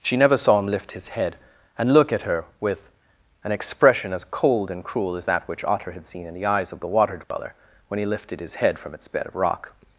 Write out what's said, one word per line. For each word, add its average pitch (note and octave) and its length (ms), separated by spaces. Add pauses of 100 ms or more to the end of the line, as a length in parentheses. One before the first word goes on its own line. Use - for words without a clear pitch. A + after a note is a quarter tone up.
She - 160
never C#3 200
saw A2 200
him G2+ 100
lift G2+ 260
his - 160
head F#2 280 (400)
and A#2+ 160
look D3 180
at A2 120
her E2+ 220 (140)
with G2+ 300 (540)
an G#2 80
expression G#2+ 640
as F2+ 120
cold A2+ 440
and F2+ 140
cruel F#2+ 320
as F2+ 120
that F2 220
which E2 160
Otter G2 280
had F2 140
seen F2 200
in E2 80
the F2+ 120
eyes G2+ 260
of F2 80
the F2 80
Water G2 300
Dweller, - 360 (340)
when G#2 120
he G#2 60
lifted G2+ 340
his F2 160
head F2+ 220
from D2+ 160
its - 140
bed - 200
of - 80
rock. F2+ 380 (240)